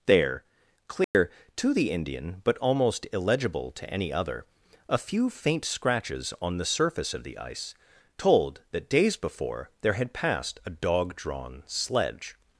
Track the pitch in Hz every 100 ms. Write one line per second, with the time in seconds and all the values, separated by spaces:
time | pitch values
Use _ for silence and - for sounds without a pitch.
0 | - 95 69 65 _ _ _ _ - -
1 | 190 98 85 - _ - 262 285 123 87
2 | 71 65 78 92 117 113 127 135 123 -
3 | - 101 92 131 120 78 64 - - 95
4 | 87 73 92 58 - _ _ _ - 147
5 | - 208 247 - - 160 - - 127 120
6 | - 65 65 - 90 87 85 - 165 -
7 | - 62 64 - 62 - - - _ _
8 | _ - 190 131 69 - _ 85 - 143
9 | 214 - 78 - 62 60 - _ 107 104
10 | 123 - 165 85 - - - 82 90 87
11 | 90 85 80 69 62 65 - - - 127
12 | 73 55 - - _